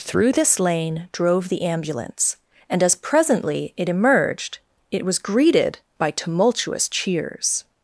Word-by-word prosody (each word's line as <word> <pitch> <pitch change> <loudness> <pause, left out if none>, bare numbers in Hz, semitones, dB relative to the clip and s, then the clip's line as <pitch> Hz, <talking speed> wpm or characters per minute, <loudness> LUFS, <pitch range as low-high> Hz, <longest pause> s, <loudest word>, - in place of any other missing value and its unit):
Through 235 +5 +1
this 310 -6 +4
lane 165 -1 -2
drove 180 +1 0
the 185 -1 -4
ambulance, 165 -3 -2 0.3
and 185 - -2
as 180 0 +5
presently 260 - 0
it 180 - -4
emerged 210 +10 +1 0.3
it - - -4
was 185 -1 +1
greeted 330 - +2 0.2
by 160 -2 0
tumultuous 185 +10 0
cheers. 180 -6 -2
180 Hz, 130 wpm, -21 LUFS, 170-245 Hz, 0.3 s, as